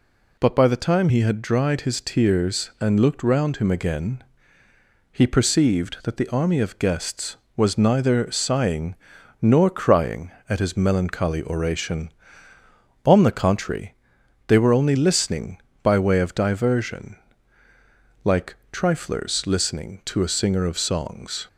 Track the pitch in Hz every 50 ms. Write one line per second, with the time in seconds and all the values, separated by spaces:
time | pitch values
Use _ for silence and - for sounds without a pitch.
0 | _ _ _ _ _ _ _ _ - 120 - - 131 123 123 - - - 170 185
1 | 190 160 123 117 110 113 110 110 113 - 117 123 135 147 147 139 - 131 120 -
2 | _ - - 131 117 104 95 90 87 92 98 - - - _ _ 110 107 104 104
3 | 113 143 147 - - 120 127 143 151 151 139 - 110 95 92 87 - 87 80 76
4 | 82 104 131 127 - _ _ _ _ _ _ _ _ _ _ _ _ _ _ _
5 | _ _ _ - 131 123 - 135 113 - - 165 151 127 98 87 85 - - -
6 | - 117 - - 120 - 120 127 156 180 180 143 110 92 - _ - 95 87 80
7 | - - - - - - - _ _ _ _ - 110 101 - - 107 110 123 131
8 | 127 131 123 120 113 - - - - - 127 139 131 95 82 78 78 85 92 _
9 | _ - - - - - _ _ - 110 123 151 185 185 - - - - 104 85
10 | 78 60 53 60 87 87 - _ _ - 104 90 101 87 - 98 92 95 95 95
11 | 92 87 - - 92 82 80 80 - - 82 82 82 82 82 - - - 85 80
12 | 80 82 _ _ _ - - - - - - _ _ _ _ _ _ _ _ _
13 | _ 139 175 208 175 117 - - - 95 101 101 - - 65 50 - - _ _
14 | _ _ _ _ _ _ _ _ _ - 110 110 117 123 120 127 143 147 139 131
15 | 147 185 175 - - - 82 76 57 - 90 _ _ _ _ _ _ 104 104 98
16 | 95 98 95 92 90 87 - - 101 101 101 98 120 123 123 120 113 - - -
17 | - - - _ _ _ _ _ _ _ _ _ _ _ _ _ _ _ _ _
18 | _ _ _ _ _ 101 95 90 - - - _ _ _ - - - 180 165 -
19 | - - - - - - - - - 98 95 90 - - - 78 - - 92 -
20 | _ - - 107 90 82 - - - 101 95 92 90 87 82 - - - 95 82
21 | 73 - - - - - - - - - _